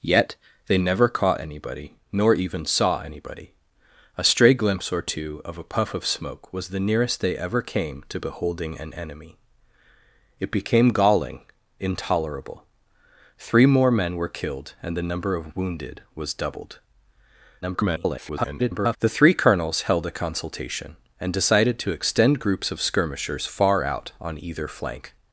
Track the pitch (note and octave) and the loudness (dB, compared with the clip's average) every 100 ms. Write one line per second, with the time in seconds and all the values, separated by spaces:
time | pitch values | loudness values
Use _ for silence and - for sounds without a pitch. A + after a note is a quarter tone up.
0 | - F2+ - - _ _ - F#2+ F2+ F#2+ | 4 2 2 -8 _ _ 0 2 2 4
1 | A#2+ - F#2+ - D#2 D2+ - D2 D2+ _ | 2 4 0 0 -4 -10 -10 -10 -12 _
2 | _ G2+ A2 F2 F2+ F2+ D2 - G2+ E2 | _ 2 4 4 0 -4 -4 0 2 0
3 | D#2 D2+ - - - _ _ _ _ _ | -6 -12 -14 -14 -16 _ _ _ _ _
4 | _ - - - B2 C3+ G#2+ F#2+ - F2 | _ -2 0 8 8 8 2 0 -4 -4
5 | - - D#2 D2+ - E2+ E2 - G#2+ F2+ | -4 -6 -8 -8 -10 -12 -4 -2 -2 -4
6 | - - D2 B1+ - F#2 F2 F#2+ G2 A2 | -4 -4 -6 -10 -10 -8 -6 -2 0 0
7 | A#2+ - F#2+ E2+ F2+ A#2+ - G#2 D#2 C#2 | 0 0 -2 -2 -2 -4 -2 -4 -4 -8
8 | - F2+ C#2+ - F2 E2+ D#2+ D#2 D#2 D2 | -10 -8 -8 -4 -4 -2 -6 -6 -10 -10
9 | D#2+ D2 D#2+ - _ _ _ _ _ _ | -10 -12 -18 -20 _ _ _ _ _ _
10 | _ _ _ _ F#2+ G2+ - F#2+ B2 G#2+ | _ _ _ _ -2 -2 2 4 6 6
11 | G2+ G2+ C2 B1+ - _ _ _ F#2+ F2+ | 4 4 0 -10 -18 _ _ _ -4 -4
12 | - F2+ D#2+ C#2+ - - _ _ _ _ | 0 0 0 -6 -10 -14 _ _ _ _
13 | _ _ _ _ - A#2 C3+ C3 B2+ A#2 | _ _ _ _ 2 6 8 6 4 2
14 | F2 F2 E2+ - D#2 C#2 C#2+ - F2 E2+ | 0 -2 -6 -4 -6 -6 -10 -10 -6 -4
15 | F2 F2 G2 F2 D#2+ F#2 F#2 E2 C2 - | -2 -2 -2 -4 -4 -4 -4 -4 -8 -12
16 | - - D2+ - D2+ - G1+ - _ _ | -16 -10 -8 -6 -6 -6 -14 -20 _ _
17 | _ _ _ _ - _ F2+ F#2 G2 E2 | _ _ _ _ -20 _ -6 0 0 2
18 | F2+ C#2+ - D2+ - D2 A#2+ - G#2 - | -2 -4 -6 -4 -4 -2 -2 0 -2 0
19 | A2+ - - F3+ B2+ F#2 E2 - - F2+ | 0 4 4 6 4 4 2 -2 0 0
20 | E2 - E2+ D#2 D#2+ - B1+ - - - | 0 -4 -6 -4 -8 -8 -8 -8 -10 -16
21 | _ _ F#2 F#2 - G#2 A#2 A#2+ - D#2+ | _ _ -2 0 4 4 4 0 -4 -2
22 | - - A#2 C#3+ G2+ F#2 - D#2 - G2+ | 0 4 4 4 0 0 -2 -4 -2 0
23 | E2 C#2 - D2 - - G2 G2 C#2 C2+ | -2 -4 -6 -6 -8 0 2 4 0 -4
24 | - - E2 D2+ E2+ D#2+ D2+ - C#2 A#1+ | -8 -12 -10 -8 -8 -6 -8 -6 -8 -8
25 | - _ _ | -16 _ _